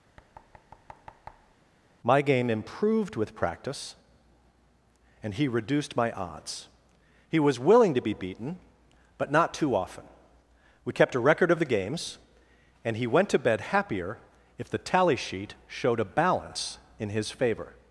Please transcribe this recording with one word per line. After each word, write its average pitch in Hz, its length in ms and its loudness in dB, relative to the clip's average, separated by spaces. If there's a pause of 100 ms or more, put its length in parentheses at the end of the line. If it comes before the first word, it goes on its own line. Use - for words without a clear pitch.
(2000)
My 131 180 6
game 127 280 2
improved 208 680 -2
with 107 200 -4
practice, - 600 -6 (1300)
and 107 120 -6
he 143 120 0
reduced 120 480 -2
my 117 160 0
odds. 85 560 -12 (640)
He 160 100 2
was 143 200 4
willing 185 360 6
to 123 60 2
be 107 120 -2
beaten, 110 460 -8 (580)
but 127 140 -4
not 156 220 2
too 143 200 0
often. 92 300 -4 (800)
We 123 100 -6
kept - 220 4
a 131 40 0
record 151 300 4
of 165 100 4
the 165 60 0
games, 117 540 -4 (640)
and 113 140 -4
he 120 100 -4
went 160 220 4
to 208 100 2
bed 113 220 0
happier 110 580 -4 (400)
if 120 100 -10
the 113 80 -4
tally 180 380 2
sheet 98 400 -10 (120)
showed 117 340 -2
a 107 40 0
balance 101 760 -2 (180)
in 107 120 -6
his 107 200 -4
favor. 107 460 -4 (140)